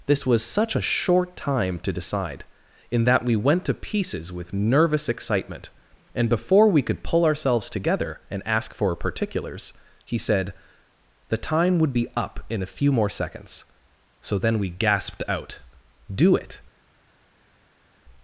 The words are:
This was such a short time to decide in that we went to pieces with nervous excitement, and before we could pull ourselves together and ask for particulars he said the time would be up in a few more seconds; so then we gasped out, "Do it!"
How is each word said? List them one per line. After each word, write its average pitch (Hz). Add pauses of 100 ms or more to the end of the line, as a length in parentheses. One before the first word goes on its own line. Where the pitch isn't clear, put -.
This 147
was 120
such -
a -
short 180
time 95
to 95
decide 85 (480)
in 120
that 123
we 120
went 143
to 147
pieces 90
with 87
nervous 143
excitement, 98 (460)
and 120
before 190
we 165
could -
pull 170
ourselves 139
together 101
and 98
ask 110
for 90
particulars 85 (300)
he 120
said 101 (760)
the 110
time 175
would 151
be 120
up -
in 104
a 92
few 139
more 107
seconds; - (580)
so 101
then 110
we 98
gasped 101
out, 87 (520)
"Do 165
it!" - (1600)